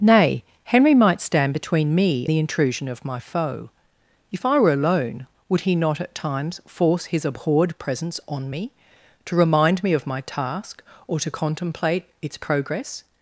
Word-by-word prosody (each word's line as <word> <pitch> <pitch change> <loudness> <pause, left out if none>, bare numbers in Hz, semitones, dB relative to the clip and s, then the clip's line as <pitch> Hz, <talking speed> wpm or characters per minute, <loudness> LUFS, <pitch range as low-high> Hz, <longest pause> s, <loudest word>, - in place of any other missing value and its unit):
Nay, 215 - +6 0.2
Henry 270 +5 +6
might 210 -8 +6
stand 140 -4 +2
between 155 0 0
me 170 -8 +2
the 155 0 +2
intrusion 145 -4 -1
of 125 -2 -9
my 130 -3 -6
foe. 160 +2 -5 0.6
If 185 +6 -6
I 280 +3 +4
were 220 - +6
alone, 140 -5 -1 0.2
would 180 -2 +2
he 185 -1 +1
not 155 -2 0
at 175 - -8
times 155 +2 -5
force 170 0 +1
his 165 -2 -3
abhorred 160 +4 0
presence 160 +5 -5
on 135 -2 -7
me, 180 - -7 0.5
to 175 - -6
remind 165 +2 +4
me 195 -4 +1
of 145 -4 0
my 130 -1 -4
task, 145 - -7 0.2
or 165 -3 -2
to 155 0 -3
contemplate 165 +2 -3
its 150 - -7
progress? 150 - -4
160 Hz, 170 wpm, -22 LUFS, 145-180 Hz, 0.6 s, Nay